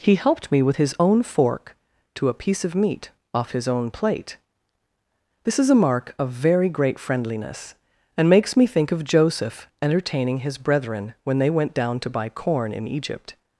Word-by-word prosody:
He 205 -2 +6
helped 280 - 0
me 140 -2 +5
with 135 +1 +1
his 145 -2 0
own 205 +7 +5
fork - - -1 0.4
to - - 0
a - - 0
piece 195 -1 -2
of 175 - -6
meat 205 +2 -1 0.2
off 120 +1 -2
his 125 -1 -3
own 120 -2 -1
plate. 215 - -3 1.1
This 225 +2 -1
is 275 0 +4
a 255 -6 +7
mark 125 -7 0
of 140 -2 -2
very 165 +9 +2
great 140 -6 -1
friendliness 115 -4 -6 0.4
and 160 0 +3
makes 200 +7 +6
me 250 - +8
think 160 -8 0
of 160 -4 -2
Joseph 155 -6 +1
entertaining 145 -5 -1
his 135 0 -6
brethren 120 -6 -2
when 135 -1 0
they 135 +1 +3
went 155 -1 0
down 120 -4 -2
to 125 - -6
buy 110 -3 -4
corn 115 -3 -3
in 110 - -7
Egypt. 140 +4 -8
145 Hz, 185 wpm, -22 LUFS, 125-180 Hz, 1.1 s, me